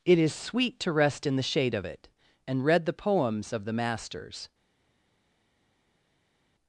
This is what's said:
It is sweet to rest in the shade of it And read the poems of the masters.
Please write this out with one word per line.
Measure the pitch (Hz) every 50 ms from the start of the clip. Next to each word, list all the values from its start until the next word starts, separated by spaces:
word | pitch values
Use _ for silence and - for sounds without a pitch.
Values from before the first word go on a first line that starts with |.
| _
It | 170 180
is | 165 160 151 -
sweet | - - - - 240 254 233 - _
to | - 180
rest | 151 151 147 147 - - -
in | 147 135
the | 131 127
shade | - - 160 131 123 113
of | 104 90
it | 87 71 _ - - _ _ _ _ _ _ _
And | - 131 131
read | 127 147 165 175 160
the | 170
poems | 160 - - 208 202 185 139 117 110 107 101 - 123
of | 110 98
the | 113 110
masters. | 117 120 120 117 107 - - - - 52 - - - - - _ _ _ _ _ _ _ _ _ _ _ _ _ _ _ _ _ _ _ _ _ _ _ _ _ _ _ _ _ _ _ _ _ _ _ _ _ _ _ _ _ _ _